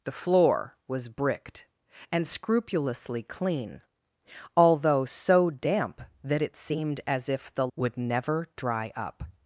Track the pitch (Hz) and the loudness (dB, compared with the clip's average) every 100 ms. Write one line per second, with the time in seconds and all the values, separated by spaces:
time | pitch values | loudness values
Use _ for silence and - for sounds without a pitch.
0 | - - - 180 160 73 - _ - 131 | -10 -8 2 6 6 4 -4 _ -8 -8
1 | 120 113 139 110 - - - _ _ - | -6 -2 -2 -2 -8 -18 -18 _ _ -20
2 | - 170 165 - - 226 226 170 139 120 | -4 -2 -2 -4 0 0 0 -2 -2 -4
3 | - 120 113 - 185 156 107 69 _ _ | -6 -8 -8 -6 -4 -2 -6 -12 _ _
4 | _ _ _ - - - 170 156 151 139 | _ _ _ -20 -2 6 6 6 4 2
5 | 131 - - 180 175 135 143 202 117 - | 0 -2 4 4 4 0 -2 0 -2 -8
6 | - _ 135 147 151 - - 156 151 135 | -20 _ -4 -2 -2 -6 -6 -4 -2 -4
7 | - 131 123 131 - - 131 - 123 123 | -4 -4 -2 -6 -4 -4 -4 -2 -4 -2
8 | 120 120 127 156 170 - 127 113 110 - | -2 -2 0 -4 -4 -6 -4 -4 -6 -8
9 | 98 _ - _ | -10 _ -16 _